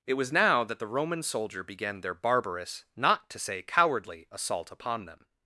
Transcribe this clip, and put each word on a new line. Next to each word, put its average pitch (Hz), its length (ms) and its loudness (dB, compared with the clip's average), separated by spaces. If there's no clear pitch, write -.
It 131 80 2
was 131 160 -2
now 165 320 6
that 110 160 -4
the 110 80 -6
Roman 156 360 -2
soldier 104 400 -4
began 101 380 -6
their 92 120 -4
barbarous, 98 720 0
not 156 340 2
to - 100 -14
say 95 220 -6
cowardly, 104 680 2
assault 92 400 -4
upon 117 340 -6
them. 82 200 -20